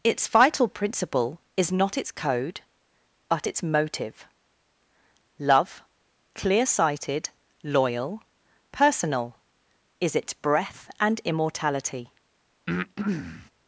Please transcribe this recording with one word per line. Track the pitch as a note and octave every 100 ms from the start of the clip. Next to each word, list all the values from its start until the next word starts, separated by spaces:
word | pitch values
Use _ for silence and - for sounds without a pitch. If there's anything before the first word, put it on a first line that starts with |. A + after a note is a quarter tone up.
Its | A3+ - -
vital | A3 C#4 - A#3
principle | - G3+ - F3 C3+ A#2+ D#3 _
is | - F3
not | F#3 G3
its | - -
code, | - D#3 B2 C3+ - _ _ _ _ _ _ _
but | E3
its | - -
motive. | E3 D#3 D#3 - A2+ - - _ _ _ _ _ _ _ _ _ _ -
Love, | C#3 C3+ F#3 - _ _ _ _ _
clear | - F#3+ G3+ B3+
sighted, | - D#3+ D3 - C#3+ - _ _ _
loyal, | D3 C#3+ C3 A#2+ C#3 A3 _ _ _ _ _
personal, | - D4 - D#3+ C3 A#2+ - _ _ _ _ _ _
is | - C#3+
its | -
breath | - D3 D3 F#3+ - - -
and | G#3+ A3
immortality. | - D#3+ D#3 - D#3 C#3 - C3 A#2+ _ _ _ _ _ - F3 F#3 - G#3 E3+ F2 D#2 - _